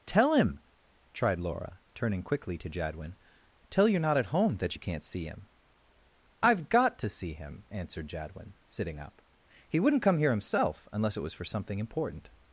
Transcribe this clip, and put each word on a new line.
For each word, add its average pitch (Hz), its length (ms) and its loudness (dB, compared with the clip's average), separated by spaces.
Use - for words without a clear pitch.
"Tell 262 280 4
him," 113 280 4
tried 98 260 2
Laura, 87 400 -6
turning 101 300 -2
quickly 90 340 -2
to - 120 -8
Jadwin, 80 460 -6
"tell 196 180 4
you're 202 120 2
not 156 180 2
at 117 100 0
home 170 300 2
that 90 180 -2
you - 60 -8
can't 80 240 -4
see 87 220 -4
him." 85 240 -12
"I've 214 280 2
got 247 300 4
to 110 100 -2
see 85 240 -6
him," 76 380 -12
answered 82 360 -6
Jadwin, 78 480 -10
sitting 82 340 -6
up. - 220 -14
"He 156 100 0
wouldn't 269 240 4
come 180 160 4
here 147 120 4
himself 110 640 0
unless 107 240 0
it 98 40 -2
was 76 120 -4
for - 120 -8
something 101 340 -4
important." 107 500 -6